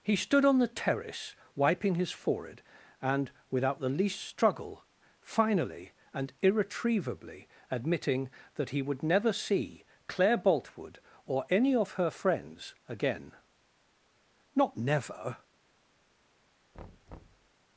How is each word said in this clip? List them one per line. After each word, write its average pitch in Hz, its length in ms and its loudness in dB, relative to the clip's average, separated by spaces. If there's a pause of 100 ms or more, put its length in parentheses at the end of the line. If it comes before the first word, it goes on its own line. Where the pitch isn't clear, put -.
He 214 120 2
stood 277 300 2
on 269 140 6
the 247 80 4
terrace - 680 -4 (200)
wiping 175 400 2
his 175 160 -2
forehead 85 520 -4 (380)
and, 135 300 0 (200)
without 131 280 0
the 131 100 -2
least 175 320 -2
struggle, - 640 -2 (360)
finally 131 720 0 (220)
and 135 280 -4
irretrievably 190 1040 0 (220)
admitting 131 640 -2 (240)
that 131 160 -4
he 143 100 0
would 135 220 -4
never 196 280 2
see - 520 -2 (240)
Claire 214 300 2
Boltwood 143 640 0 (260)
or 131 240 -2
any 254 260 4
of 220 180 0
her 170 180 0
friends - 640 -4 (120)
again. 117 460 -4 (1200)
Not 277 220 2
never! 120 600 -2 (2500)